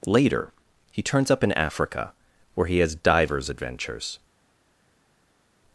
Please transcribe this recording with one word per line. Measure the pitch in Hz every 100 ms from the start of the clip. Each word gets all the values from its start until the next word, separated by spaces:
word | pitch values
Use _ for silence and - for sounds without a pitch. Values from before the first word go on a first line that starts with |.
| -
Later, | 113 139 69 - _ _ _ _
he | -
turns | - 139 135
up | 135
in | 110
Africa, | - 78 - 78 - 55 _ _ _ _
where | - 87
he | 90
has | 82
divers | 80 - 82 76 71 69
adventures. | 65 62 62 - 58 - - _ _ _ _ _ _ _ _ _ _ _ _ _ _ _